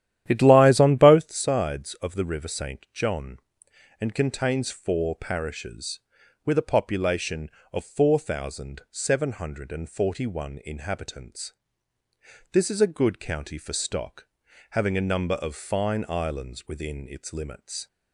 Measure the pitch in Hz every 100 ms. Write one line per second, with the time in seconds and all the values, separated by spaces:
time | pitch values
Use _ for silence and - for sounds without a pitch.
0 | _ _ - 120 135 131 135 131 139 135
1 | 147 160 - - - 131 80 71 67 -
2 | 90 95 87 80 76 - 71 65 _ -
3 | 117 85 67 64 _ _ _ _ _ _
4 | 113 - 139 - 131 131 127 - - 85
5 | 82 80 - 87 80 - - 55 - -
6 | _ _ _ _ - 151 - 117 - 98
7 | 90 90 - 80 78 _ _ - - -
8 | 147 151 - 73 69 - 69 69 _ -
9 | - 135 147 110 80 71 67 78 82 -
10 | 98 92 123 82 71 69 - 76 85 95
11 | - - - - - _ _ _ _ _
12 | _ _ - - _ 180 185 202 208 156
13 | 123 98 - 78 73 76 - - - 78
14 | 55 - _ _ _ - _ 113 101 95
15 | 95 92 90 92 80 76 - 98 104 107
16 | - 85 80 71 64 60 - 76 76 71
17 | 65 69 - 80 73 58 - - - _
18 | _